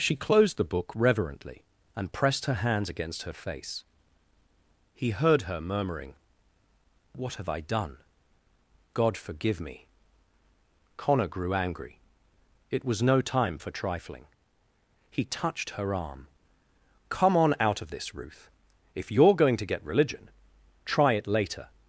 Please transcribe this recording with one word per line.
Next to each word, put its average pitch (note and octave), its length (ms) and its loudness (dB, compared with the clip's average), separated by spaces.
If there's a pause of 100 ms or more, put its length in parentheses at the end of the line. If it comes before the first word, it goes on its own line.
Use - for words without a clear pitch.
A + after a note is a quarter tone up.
She - 140 0
closed G#3+ 420 4
the F#2 160 0
book F2+ 220 -2
reverently G#2 680 0 (340)
and G2 160 -6
pressed - 340 0
her A2 200 -2
hands G#2 240 0
against E2 320 -8
her E2+ 120 -10
face. - 500 -10 (1120)
He B2 160 -2
heard C#3+ 320 2
her F2+ 180 -6
murmuring: E2+ 540 -4 (960)
"What B2 220 -8
have E2 160 -8
I D#2 100 -4
done? D#2+ 380 -4 (960)
God A2+ 240 2
forgive F#2 420 -4
me!" C#2 300 -12 (1040)
Connor B2+ 320 2
grew F2+ 240 -4
angry. F2+ 480 -4 (680)
It C3 160 -4
was A2+ 160 0
no C3 180 4
time A#2 380 -2
for F2+ 140 -10
trifling. D#2+ 560 -8 (840)
He - 260 -4
touched - 360 -4
her G2 220 -2
arm: D2+ 340 -6 (840)
"Come F#3+ 260 4
on D#3+ 240 6
out G#2+ 220 2
of D#2 80 -12
this, - 240 -10
Ruth. C#2 360 -14 (460)
If - 160 -8
you're E3 240 8
going C#3 220 4
to G2 140 -4
get F2 120 -4
religion, A#2+ 460 0 (560)
try C#3+ 260 4
it G#2 160 -2
later." G#2 400 -2 (220)